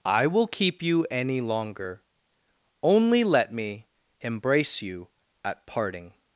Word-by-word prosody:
I 130 - +3
will 220 +10 +3
keep 185 -4 0
you 170 0 +2
any 130 +1 -2
longer, 110 -5 -6 0.8
only 230 +5 +5
let 195 - +3
me 110 -1 -7 0.3
embrace 130 +6 +1
you 90 -3 -11 0.4
at - - -7
parting. 90 -6 -6
125 Hz, 125 wpm, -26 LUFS, 105-170 Hz, 0.8 s, only